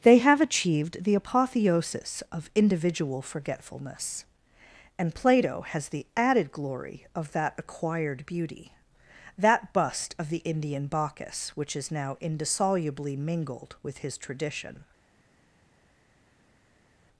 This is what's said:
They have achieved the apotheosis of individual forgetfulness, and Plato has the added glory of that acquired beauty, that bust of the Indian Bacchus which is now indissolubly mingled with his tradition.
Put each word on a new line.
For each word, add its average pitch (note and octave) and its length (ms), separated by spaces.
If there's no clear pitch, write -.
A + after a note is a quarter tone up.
They A#3+ 140
have C#4 240
achieved E3+ 640
the G#3 100
apotheosis G#3 1080
of E3 220
individual E3+ 680
forgetfulness, - 1040
and E3+ 160
Plato B3+ 540
has - 220
the D3 160
added A#3 360
glory C#3 640
of D3+ 180
that D#3 260
acquired D#3 640
beauty, - 480
that G#3+ 360
bust - 440
of D3+ 120
the E3 120
Indian D3+ 440
Bacchus - 680
which D3 220
is C#3 160
now C#3 300
indissolubly D3+ 960
mingled D#3 640
with - 160
his C3+ 180
tradition. - 720